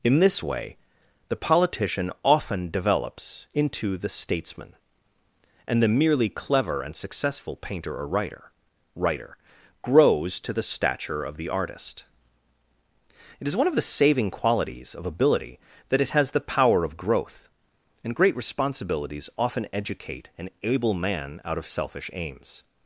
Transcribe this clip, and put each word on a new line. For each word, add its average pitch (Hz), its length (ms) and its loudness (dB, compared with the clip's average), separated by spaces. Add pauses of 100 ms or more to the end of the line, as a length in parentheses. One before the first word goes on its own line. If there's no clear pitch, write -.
In 135 160 4
this 185 220 4
way 60 360 -6 (520)
the 117 60 -2
politician 110 760 0 (140)
often 113 440 2
develops 90 840 -2
into 127 440 -2
the 98 120 -4
statesman, - 680 -6 (920)
and 117 160 2
the 113 60 6
merely 131 400 4
clever 98 540 0
and 73 140 -8
successful - 600 -4
painter 82 400 -8
or 71 120 -6
writer 92 440 -4 (440)
writer 80 420 -2 (460)
grows 110 560 6
to - 140 -6
the 110 100 -2
stature 76 600 -2
of 73 140 -8
the 80 120 -6
artist. - 560 -6 (1300)
It 139 80 -4
is 147 80 -2
one 262 120 4
of 339 80 0
the 254 60 4
saving 131 500 4
qualities 80 640 0
of 85 100 -10
ability 90 540 0 (300)
that 135 120 2
it 139 80 0
has 147 220 2
the - 100 0
power 113 420 4
of 80 140 -6
growth, 98 500 -2 (560)
and 117 120 -4
great 185 200 4
responsibilities 85 1000 -4
often 120 340 -2
educate - 640 -8
an 92 140 -10 (140)
able 117 320 0
man 85 500 -4
out 82 140 -4
of 80 80 -8
selfish - 440 -6
aims. 71 520 -10 (220)